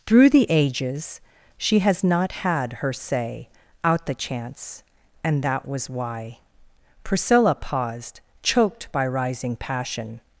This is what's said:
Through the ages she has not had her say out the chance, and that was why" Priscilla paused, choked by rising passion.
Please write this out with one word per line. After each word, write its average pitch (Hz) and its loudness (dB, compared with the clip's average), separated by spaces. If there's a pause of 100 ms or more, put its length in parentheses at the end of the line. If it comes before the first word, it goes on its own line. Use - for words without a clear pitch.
Through 254 8
the 277 6
ages 143 0 (360)
she - 2
has 190 2
not 180 2
had 143 -2
her 135 -2
say 120 -6 (360)
out 165 0
the 143 -4
chance, - -10 (400)
and 147 0
that 135 -2
was 135 -6
why" 117 -8 (680)
Priscilla 196 4
paused, 120 -6 (220)
choked - 0
by 135 0
rising 127 -4
passion. 113 -8 (200)